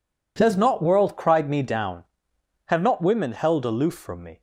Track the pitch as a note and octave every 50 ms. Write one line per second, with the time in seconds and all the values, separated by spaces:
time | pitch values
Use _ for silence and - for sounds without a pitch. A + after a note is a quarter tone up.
0 | _ _ _ _ _ _ _ - G#3+ A3+ G3 F#3 G#3+ C4 A#3 - E3 E3 F#3 G3+
1 | G3+ - - - - E3 D#3+ D#3+ D#3 C#3 C#3+ D3 C3+ A#2 A2+ A2 G#2+ F#2+ F2+ F2
2 | - _ _ _ _ _ _ _ _ _ _ _ _ - F3 E3 F3+ A#3+ A#3 -
3 | E3+ F3+ A3+ A3+ E3+ B2 A2 - - D#3 E3+ D3+ B2 A#2+ A2 A#2 C#3+ E3+ - -
4 | - - F2+ F2 E2+ E2+ D#2+ _